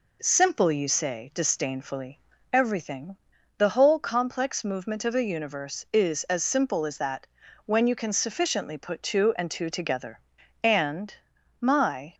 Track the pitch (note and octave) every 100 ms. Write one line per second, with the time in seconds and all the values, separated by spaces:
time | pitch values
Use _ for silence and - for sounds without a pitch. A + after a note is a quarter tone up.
0 | _ _ - - F#4 - F3 D3 C#3 -
1 | D3 A#2 B2 - D#3 - C3+ C3 - C#3
2 | C3 - _ _ _ B3+ A#3+ G3 - C3+
3 | F3 F#3+ _ _ _ _ G3+ A#3+ C#4+ D#4
4 | - A#3 B3 B3+ C4+ - G#3 F#3+ F#3 G#3+
5 | A#3 B3 A3+ E3 D3 C#3+ C#3 - - A3
6 | F3+ D3+ - F3+ - C4+ C4+ F3+ D3+ -
7 | C#3 C3+ - _ - - - A3 A#3+ A#3+
8 | A3 G3+ A3+ - F4 G#3 - D#3 - E3
9 | - G3 G#3+ A3 F3 - E3 - D#3+ B2+
10 | A#2 A2+ _ _ _ _ A3+ G#3 D3 D#3+
11 | G#3 - _ _ _ _ A#3+ C#4+ G3+ C3+
12 | D3